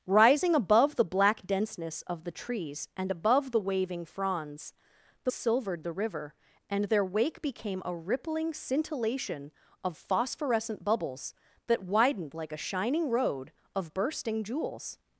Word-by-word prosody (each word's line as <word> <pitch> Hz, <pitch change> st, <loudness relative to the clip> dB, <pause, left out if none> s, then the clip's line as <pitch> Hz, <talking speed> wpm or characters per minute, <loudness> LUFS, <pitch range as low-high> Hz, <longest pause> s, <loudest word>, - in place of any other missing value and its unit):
Rising 255 Hz, -, +8 dB
above 245 Hz, -, +6 dB
the 235 Hz, -, +4 dB
black 195 Hz, +3 st, +3 dB
denseness 190 Hz, -5 st, -2 dB
of 175 Hz, -3 st, -6 dB
the 175 Hz, -, -6 dB
trees 160 Hz, -8 st, -5 dB
and 190 Hz, 0 st, -2 dB
above 245 Hz, -, +3 dB
the 230 Hz, -, +4 dB
waving 185 Hz, -3 st, -2 dB
fronds, 165 Hz, -5 st, -4 dB, 0.5 s
the 255 Hz, -, +1 dB
silvered 230 Hz, -8 st, 0 dB
the 170 Hz, -, -4 dB
river, 165 Hz, -6 st, -4 dB, 0.4 s
and 200 Hz, +1 st, +1 dB
their 205 Hz, -1 st, +3 dB
wake 215 Hz, -, 0 dB
became 215 Hz, -, -4 dB
a 180 Hz, -, -4 dB
rippling 315 Hz, -, -2 dB
scintillation 255 Hz, -, -2 dB, 0.3 s
of 180 Hz, -4 st, -3 dB
phosphorescent 235 Hz, -4 st, -1 dB
bubbles 205 Hz, -, -1 dB, 0.3 s
that 235 Hz, -5 st, +2 dB
widened 200 Hz, -, +2 dB
like 160 Hz, -1 st, -7 dB
a 155 Hz, -, -6 dB
shining 245 Hz, -, 0 dB
road 230 Hz, -, 0 dB, 0.2 s
of 180 Hz, -6 st, -4 dB
bursting 220 Hz, 0 st, -1 dB
jewels. 245 Hz, +10 st, -5 dB
205 Hz, 140 wpm, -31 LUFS, 175-245 Hz, 0.5 s, Rising